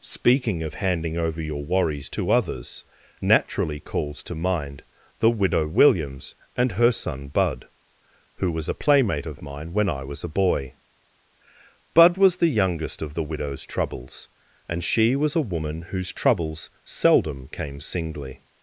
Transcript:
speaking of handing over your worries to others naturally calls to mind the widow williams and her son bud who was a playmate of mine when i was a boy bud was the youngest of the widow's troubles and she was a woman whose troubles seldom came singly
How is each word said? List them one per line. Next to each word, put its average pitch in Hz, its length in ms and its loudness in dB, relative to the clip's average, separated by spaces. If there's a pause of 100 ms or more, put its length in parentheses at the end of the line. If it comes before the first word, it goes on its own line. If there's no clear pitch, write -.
speaking 120 600 2
of 76 120 -4
handing 82 400 0
over 82 240 0
your 76 240 -4
worries 78 460 0
to 92 220 -2
others 80 540 -2 (360)
naturally 92 600 0
calls 73 420 -4
to - 120 -8
mind 80 500 -2 (340)
the 110 100 4
widow 90 380 2
williams 82 720 2 (180)
and 123 180 0
her 117 200 4
son 69 340 -4
bud 73 400 0 (720)
who 87 160 0
was 80 160 -2
a 82 60 -2
playmate 113 520 2
of 69 160 -8
mine 73 300 -8
when 104 160 2
i 69 160 -4
was 71 180 -6
a 80 120 -6
boy 80 420 0 (1200)
bud 175 220 8
was 190 200 4
the 170 100 2
youngest 90 560 0
of 76 120 -6
the 80 100 -2
widow's 73 420 -4
troubles 69 640 -4 (400)
and 87 160 -2
she 117 320 2
was 147 180 0
a 143 140 0
woman 80 340 -2
whose 92 300 -4
troubles 87 580 0 (140)
seldom 80 640 2
came 71 320 -6
singly 76 640 -6 (200)